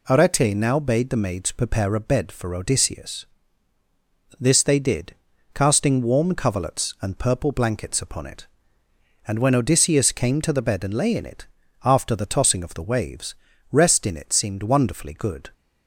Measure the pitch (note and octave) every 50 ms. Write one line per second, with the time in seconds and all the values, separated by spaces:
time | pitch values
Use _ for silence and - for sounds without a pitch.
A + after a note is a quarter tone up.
0 | _ - C3 C#3 E3+ F3+ - - C#3 G#2+ G2+ G#2 A2 A#2 C3 D#3 D3 C3+ A#2 A2+
1 | B2+ C3+ C3 A2+ G#2 F#2 F2+ F#2 - - - - B2 A2+ - A2+ G2+ G2 G#2+ A2
2 | A2 - C#3 A#2+ - - - - - F2+ F2 F2+ F#2 - C3+ B2+ - - - -
3 | - - - - - _ _ _ _ _ _ _ _ _ _ _ _ _ _ _
4 | _ _ _ _ _ _ - _ B2 B2+ C3 - - - C#3+ C#3+ C3+ C3+ G2+ D2+
5 | - - - _ _ _ _ _ _ _ _ - C#3+ D3 C#3 - - D3 C3+ C3
6 | A#2+ A#2 B2 C#3 E3 F#3 F3+ - - B2 G2 G2 E2 - _ - - - - _
7 | - F#2+ F#2 - - B2+ B2+ B2+ - D3 B2 - A#2+ A2+ A2 - - - - -
8 | - - - E2 C#2+ - - - - _ _ _ _ _ _ _ _ _ _ _
9 | _ _ _ _ _ - G#2+ A2+ B2+ C3+ B2+ B2 A2+ C3+ E3 E3 - - D#3 C#3
10 | A#2+ - - - - B2 C3 D#3 - - D3 C3+ A#2 B2 G#2 F2 - F#2+ G2 A#2+
11 | F3+ A#3 A3 B2 B1+ B1 - - - - _ _ _ _ _ _ - B2 C3+ B2+
12 | - - A#2+ G2 G#2 - - C#3+ C3 - - F#2+ E2+ - - - E2 G2+ B2 B2+
13 | F2+ C#2 C2 - - - - _ _ _ _ _ _ _ - C3+ E3+ E3+ - -
14 | - A2 E2+ D2 - _ - - - G#2 G2 G2 G#2 G#2+ C3 C#3+ C3 G#2 - -
15 | - D2 D2+ - - G#2+ E2 C2+ - - _ _ _ _ _ _ _